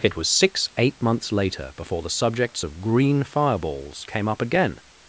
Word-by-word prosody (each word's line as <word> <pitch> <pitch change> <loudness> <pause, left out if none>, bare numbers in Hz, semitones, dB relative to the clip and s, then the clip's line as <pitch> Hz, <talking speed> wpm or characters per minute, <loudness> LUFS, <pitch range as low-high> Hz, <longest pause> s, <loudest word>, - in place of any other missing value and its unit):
It - - +2
was 80 0 -1
six 190 - +4
eight 125 +3 +1
months 115 -1 0
later 100 -3 -2
before 85 - -7
the 85 - -8
subjects 120 +2 0
of 85 -1 -9
green 135 +7 +2
fireballs 105 - -3
came 110 -1 -3
up 110 +2 -3
again. 120 - 0
115 Hz, 175 wpm, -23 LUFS, 95-125 Hz, -, six